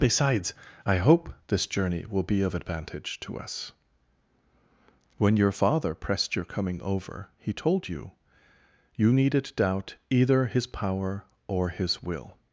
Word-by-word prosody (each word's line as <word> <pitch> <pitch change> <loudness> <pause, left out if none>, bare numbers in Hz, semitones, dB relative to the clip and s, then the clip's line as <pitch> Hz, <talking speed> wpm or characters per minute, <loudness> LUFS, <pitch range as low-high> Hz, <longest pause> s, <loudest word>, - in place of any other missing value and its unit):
Besides, 125 - +3 0.3
I 95 -2 +4
hope 165 - +5
this - - +2
journey 90 -3 -1
will 95 -3 0
be 100 0 0
of 95 -2 0
advantage 80 -2 -6
to - - -9
us; - - -7 1.4
when 105 +1 +4
your 100 -1 +5
father 150 - +2
pressed - - -1
your - - -2
coming 90 -3 -4
over 95 -1 -5
he 105 - -5
told 170 - 0
you, 80 -6 -9 0.8
you 110 +2 +5
needed 135 +1 +3
doubt 95 0 0
either 130 0 +5
his 125 0 -1
power 95 -2 -4 0.2
or 90 -2 0
his 90 0 -1
will. 85 -7 -8
100 Hz, 145 wpm, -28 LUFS, 90-125 Hz, 1.4 s, hope